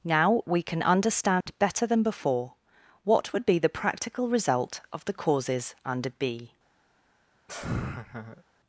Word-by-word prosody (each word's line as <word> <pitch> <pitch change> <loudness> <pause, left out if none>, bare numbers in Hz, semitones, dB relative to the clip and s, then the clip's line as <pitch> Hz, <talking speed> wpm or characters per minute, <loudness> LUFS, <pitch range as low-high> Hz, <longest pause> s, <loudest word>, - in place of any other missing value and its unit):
Now 175 +7 +4
we 175 0 +1
can 165 0 -4
understand 185 +1 +2
better 200 +4 +2
than 230 -1 +3
before 135 - -1 0.5
what 220 +2 +3
would - - -1
be 200 -6 +4
the 165 -2 +3
practical 235 +6 -3
result 160 - +1
of 165 - -10
the 200 - -4
causes 130 -7 -1
under 130 0 -3
B. 120 -3 -6
170 Hz, 125 wpm, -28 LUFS, 130-210 Hz, 0.5 s, Now